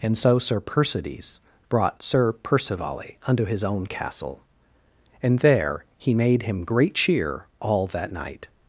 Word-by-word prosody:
And 110 0 +1
so 125 +2 +6
Sir 120 -3 +2
Persides 150 +6 -2 0.3
brought - - 0
Sir 120 -4 +4
Percivale 115 - -3
unto 125 -3 +2
his 110 -2 -3
own 95 -2 -3
castle, - - -7 0.8
and 125 -1 +2
there 120 - +3
he 125 - 0
made 120 +1 +3
him 100 -6 -4
great 125 - +2
cheer 180 -2 +1
all 105 -3 0
that 95 - -6
night. - - -11
115 Hz, 145 wpm, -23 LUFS, 105-125 Hz, 0.8 s, so